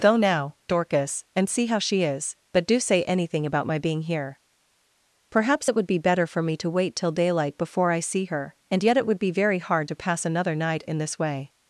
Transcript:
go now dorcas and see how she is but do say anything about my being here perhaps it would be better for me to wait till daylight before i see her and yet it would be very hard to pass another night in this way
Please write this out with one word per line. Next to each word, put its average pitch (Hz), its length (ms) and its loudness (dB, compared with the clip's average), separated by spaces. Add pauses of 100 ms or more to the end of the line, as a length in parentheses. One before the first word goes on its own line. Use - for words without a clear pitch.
go 214 160 6
now 170 380 2 (120)
dorcas 165 580 -2 (100)
and 190 120 2
see 240 200 -2
how 226 100 0
she 196 240 0
is 147 340 -2 (180)
but 180 120 4
do 220 140 4
say 185 240 2
anything 170 420 0
about 147 220 0
my 156 100 0
being 160 240 -2
here 156 380 -6 (920)
perhaps 262 400 2
it 233 80 2
would 208 120 2
be 185 120 2
better 180 260 4
for 165 160 -4
me 165 140 0
to 170 160 -4
wait 185 240 0
till 170 160 -2
daylight 170 460 0
before 175 340 0
i 170 80 0
see 190 260 -2
her 147 300 -8 (140)
and 185 140 0
yet 233 120 4
it 233 120 2
would 208 100 0
be 185 140 0
very 190 260 0
hard 160 320 -2
to 160 80 -6
pass 175 300 -4
another 170 280 0
night 160 320 -2
in 156 120 -4
this 151 200 -6
way 143 360 -4 (160)